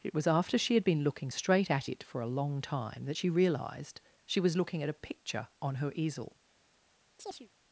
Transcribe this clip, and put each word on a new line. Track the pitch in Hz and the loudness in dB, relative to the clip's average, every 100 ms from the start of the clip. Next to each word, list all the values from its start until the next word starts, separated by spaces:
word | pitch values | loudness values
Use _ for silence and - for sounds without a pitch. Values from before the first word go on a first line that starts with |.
It | - | -2
was | 151 | 0
after | 165 160 - 233 | 4 4 4 0
she | - | 4
had | 233 | 4
been | 196 156 | 4 4
looking | 147 - 135 | 2 0 -6
straight | - - 190 190 | -4 4 4 4
at | 139 - | 0 0
it | 127 | -8
for | - 131 | -8 -6
a | 117 | -2
long | 131 143 139 | -2 -2 -2
time | - 139 110 117 | -2 -4 -4 -8
that | 131 | -8
she | 156 180 | -2 0
realised | 165 185 139 - - 143 - _ _ - | 4 4 2 -4 -10 -14 -16 _ _ -4
she | - | 2
Was | 175 165 | 2 2
looking | 170 165 | 0 -2
at | 147 | -4
a | 151 | -4
picture | - - - 107 - _ | -10 -10 -6 -6 -8 _
on | 143 135 | -6 -2
her | 143 | -4
easel. | 165 156 143 - _ _ _ _ _ _ _ _ _ 415 - 220 _ _ | -2 -4 -4 -10 _ _ _ _ _ _ _ _ _ -14 -14 -18 _ _